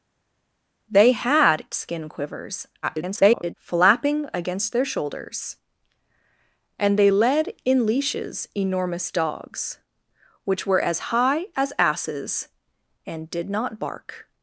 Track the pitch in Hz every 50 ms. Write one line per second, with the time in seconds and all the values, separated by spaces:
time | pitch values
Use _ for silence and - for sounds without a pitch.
0 | _ _ _ _ _ _ _ _ _ _ _ _ _ _ _ _ _ _ 214 196
1 | 220 247 247 214 - 233 285 311 277 175 156 156 - _ - - - - 170 165
2 | 156 156 - - 143 147 156 - 85 - - - - _ _ _ - 151 - 160
3 | 156 185 202 - 196 208 233 - - 170 180 _ _ - - 170 175 190 233 247
4 | - 285 294 302 302 - - 180 170 180 180 196 - - - 233 - - - 185
5 | 147 147 - 71 - - - - - - - _ _ _ _ _ _ _ _ _
6 | _ _ _ _ _ _ _ _ _ _ _ _ _ _ _ - 196 202 202 196
7 | 202 202 196 196 220 247 277 311 311 - - _ _ 247 262 262 233 214 233 269
8 | 277 - - - - - - - - _ _ 208 190 190 185 185 185 180 170 175
9 | - - - 175 160 156 98 - - - - - - - - _ _ _ _ _
10 | _ _ _ _ _ _ _ _ _ 202 190 180 - 196 190 180 - 165 170 -
11 | - - 233 233 247 262 285 320 349 440 _ - 277 277 - - 185 156 151 -
12 | - - 156 143 139 - - - - _ _ _ _ _ _ _ _ _ _ _
13 | _ - 165 160 160 160 - 170 175 185 196 208 240 - 220 220 - 143 52 -
14 | _ - - - - _ _ _